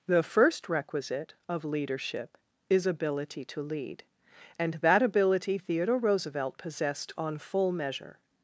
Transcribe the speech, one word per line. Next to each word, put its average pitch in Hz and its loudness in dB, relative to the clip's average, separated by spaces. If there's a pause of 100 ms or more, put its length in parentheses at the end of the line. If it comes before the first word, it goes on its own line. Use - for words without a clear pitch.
The 175 4
first - 2
requisite 147 -4 (120)
of 170 -4
leadership 139 -6 (320)
is 190 4
ability 147 -4
to - -8
lead, 147 -8 (540)
and 165 -2
that 170 6
ability 190 2
Theodore 180 0
Roosevelt 156 -2
possessed 147 -6
on 156 -4
full 185 0
measure. 147 -6 (240)